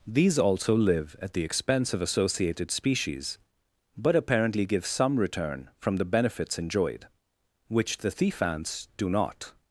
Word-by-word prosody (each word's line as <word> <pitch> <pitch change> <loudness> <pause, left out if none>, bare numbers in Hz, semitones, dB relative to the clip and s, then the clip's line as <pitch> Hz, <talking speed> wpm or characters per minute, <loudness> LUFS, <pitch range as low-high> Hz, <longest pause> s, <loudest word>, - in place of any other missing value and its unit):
These 150 - +4
also 100 +3 +3
live 85 -9 +2
at 95 0 -8
the 90 - -1
expense 130 +10 +1
of 95 - -1
associated 90 -1 0
species, 100 - -1 0.6
but 165 +3 +3
apparently 115 -8 +2
give 95 -2 -1
some 130 +1 +2
return 75 - -3
from 95 - -1
the 100 - 0
benefits 115 0 0
enjoyed, 85 0 -2 0.6
which 115 0 0
the - - -2
thief 190 +2 -1
ants 80 -2 -3
do - - -2
not. - - -2
100 Hz, 150 wpm, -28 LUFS, 85-125 Hz, 0.6 s, These